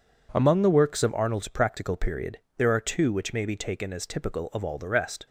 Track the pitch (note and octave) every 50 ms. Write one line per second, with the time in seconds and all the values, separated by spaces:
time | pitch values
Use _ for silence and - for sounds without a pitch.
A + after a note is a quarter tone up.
0 | _ _ _ _ _ - - B2 B2+ C#3+ E3 F#3+ G3 G3 E3 D3 D3+ D3 - -
1 | - A2+ - - A2 A2+ A#2 G#2 - - _ - A#2+ G#2+ - - G#2 - F2+ -
2 | - G2 D#2+ C2 - - - - _ _ _ - B2+ A#2 A2+ A2 - - - -
3 | E3 B2+ G2+ F#2+ F#2+ - - A#2 G#2 G#2 G#2 - - - F#2+ - G2+ F#2+ F#2 F2
4 | - _ - - - G#2 - E2 E2+ - - G#2+ G2+ D#2+ D2 D2 - F2+ A2 A#2+
5 | F2+ - - - - _